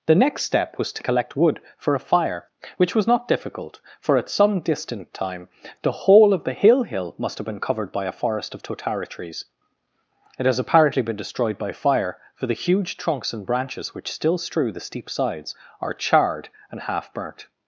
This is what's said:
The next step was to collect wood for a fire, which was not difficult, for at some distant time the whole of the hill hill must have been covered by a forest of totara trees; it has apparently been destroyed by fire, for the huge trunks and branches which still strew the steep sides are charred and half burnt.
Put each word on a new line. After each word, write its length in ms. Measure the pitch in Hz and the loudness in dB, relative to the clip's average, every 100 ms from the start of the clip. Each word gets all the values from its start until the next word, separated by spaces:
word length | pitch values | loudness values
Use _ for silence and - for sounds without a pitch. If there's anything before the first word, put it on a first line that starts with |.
| - | 4
The 80 | |
next 280 | 160 285 - | 4 4 0
step 340 | - 113 92 - | -2 -2 -2 -4
was 120 | 117 | -6
to 100 | - | -4
collect 340 | - 123 117 139 | -2 -2 -2 2
wood 240 | 165 113 - _ | 2 2 -12 _
for 180 | - | -2
a 60 | 139 | -2
fire, 480 | - 175 147 87 _ _ - - | 0 0 0 -6 _ _ -20 -2
which 180 | 180 226 | 0 2
was 120 | 202 | 2
not 200 | 240 - | 0 2
difficult, 520 | 107 101 - 80 - - - | -2 -2 -10 -12 -14 -20 -6
for 160 | - 135 | 0 2
at 140 | - | 0
some 300 | - 208 196 | 2 2 4
distant 520 | 160 147 - 110 90 | 0 -2 -4 -10 -10
time 360 | - 95 90 90 _ - - | -6 -6 -6 -12 _ -20 -4
the 240 | 143 - - | -4 0 6
whole 260 | 202 208 | 8 8
of 120 | 185 | 4
the 100 | 143 | -2
hill 320 | 127 202 269 | 4 6 6
hill 300 | 220 101 90 - | 0 -4 -6 -6
must 180 | 120 - | -6 -6
have 80 | 107 | -8
been 140 | 104 | -6
covered 300 | - 110 101 | -4 -2 -2
by 140 | 101 | -2
a 80 | 95 | -4
forest 420 | - 120 110 - | -4 -2 -2 -6
of 80 | 117 | -12
totara 440 | - 107 - 104 90 | -10 -6 -4 -4 -6
trees; 400 | - 87 80 - _ _ _ _ _ _ _ _ - | -8 -10 -12 -16 _ _ _ _ _ _ _ _ -2
it 80 | 127 | 0
has 140 | 123 | 0
apparently 420 | 120 165 151 - | 4 6 6 2
been 140 | 113 104 | -2 -4
destroyed 420 | 98 - 117 104 | -6 -2 -2 -2
by 140 | 101 | -6
fire, 440 | - 143 131 92 - _ _ | 0 0 2 0 -6 _ _
for 100 | 120 | -4
the 80 | |
huge 420 | 117 - 190 190 - | -2 2 0 0 -4
trunks 360 | - 139 - | -4 -2 -4
and 120 | 113 | -8
branches 480 | 98 123 131 - 82 | -2 -2 -2 -8 -10
which 200 | 98 - | -10 -10
still 260 | - 156 175 | -2 0 0
strew 320 | - 165 123 | -2 -2 -2
the 80 | 87 | -2
steep 320 | - 127 - | -10 -12 -8
sides 460 | - 127 82 73 - - _ | -4 -4 -4 -10 -16 -20 _
are 120 | - | -8
charred 560 | - - 156 110 78 - - _ | -6 2 2 2 -2 -10 -20 _
and 120 | 110 | -10
half 300 | - 90 - | -4 -6 -6
burnt. 360 | - 87 - - _ | -10 -10 -12 -20 _